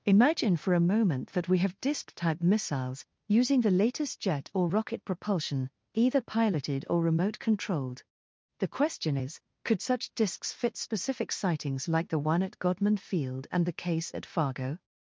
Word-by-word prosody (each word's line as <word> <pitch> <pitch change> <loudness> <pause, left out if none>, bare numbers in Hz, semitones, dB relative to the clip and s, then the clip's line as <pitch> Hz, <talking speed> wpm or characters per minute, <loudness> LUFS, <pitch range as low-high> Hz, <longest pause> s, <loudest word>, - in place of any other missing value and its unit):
Imagine 215 - +6
for 180 +4 0
a 175 - +4
moment 175 - +2
that 180 -2 -1
we 185 0 +4
have 190 +1 -1
disk 285 +5 -3
type 165 -1 -1
missiles 140 -9 0 0.2
using 245 +5 +5
the 220 - +3
latest 235 +10 +1
jet 155 -9 -2
or 185 -3 +1
rocket 220 +6 -1
propulsion, 165 -9 -2 0.2
either 250 +4 +4
piloted 160 - 0
or 170 - +2
remote 165 +5 +1
controlled. 175 - -2 0.6
The - - 0
question 165 - -1
is, 135 +4 -5 0.2
could 225 -6 +1
such 250 -2 -1
disks 215 -6 -1
fit 240 - -2
specific 230 +3 -3
sightings 150 -6 -2
like 165 +1 +1
the 160 - 0
one 160 +5 +2
at 195 +3 -7
Godman 200 +3 +2
Field 135 -9 -4
and 175 -1 +2
the 175 - -2
case 165 0 -3
at - - -8
Fargo?" 135 -2 -2
180 Hz, 170 wpm, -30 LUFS, 155-215 Hz, 0.6 s, Imagine